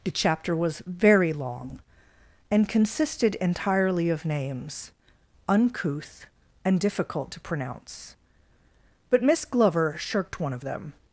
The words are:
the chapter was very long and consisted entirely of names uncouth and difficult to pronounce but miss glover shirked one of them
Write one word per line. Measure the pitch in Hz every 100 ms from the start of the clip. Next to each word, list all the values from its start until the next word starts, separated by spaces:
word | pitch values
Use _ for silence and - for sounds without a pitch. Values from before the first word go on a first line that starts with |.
the | -
chapter | - 185 160 -
was | 165 170 156
very | - 180 214 208 170
long | 151 127 123 127 139 _ _ _ _ _ _ _
and | 214 214
consisted | 220 214 - 311 - 220
entirely | 190 180 175 202 190 190 175 170
of | 160
names | 156 147 135 131 147 - - _ _ _ _ _ -
uncouth | 202 240 - 170 143 - - - _ _ _
and | 190 185
difficult | 202 - - 160 131
to | -
pronounce | - 156 131 - - - - - _ _ _ _ _ _ _ _ _
but | 247
miss | 254 330
glover | - 247 214 165 160 147
shirked | - 208 175 -
one | 156
of | 123
them | 135 - 151 - _